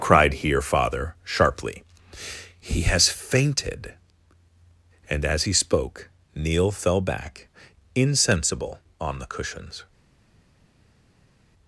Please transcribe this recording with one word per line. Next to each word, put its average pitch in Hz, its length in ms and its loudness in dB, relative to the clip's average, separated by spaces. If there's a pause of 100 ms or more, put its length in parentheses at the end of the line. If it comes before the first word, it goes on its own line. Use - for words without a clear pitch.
cried 76 320 6 (120)
here 69 180 0
father, 65 600 -2
sharply. - 600 0 (760)
"He - 220 -2
has 87 260 4
fainted." - 880 -2 (1160)
And 73 140 0
as 76 200 0
he 101 120 0
spoke - 560 -2 (240)
Neil 82 380 2
fell 95 300 2
back - 460 -6 (480)
insensible 101 840 0 (200)
on 71 180 -4
the 65 80 -12
cushions. - 600 -12 (1800)